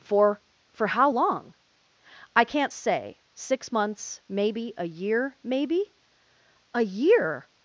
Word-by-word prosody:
"For 205 0 +3 0.3
for 215 - 0
how 265 +6 +5
long?" 250 -3 0 0.8
"I 235 - +9
can't 275 +4 -1
say - - -3
six 265 -1 -4
months 210 -2 -3
maybe 215 +3 -2
a 175 - -5
year 220 +11 -2
maybe" 295 - -1 0.8
"A 240 - +3
year! 260 - +3
230 Hz, 120 wpm, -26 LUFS, 205-270 Hz, 0.8 s, I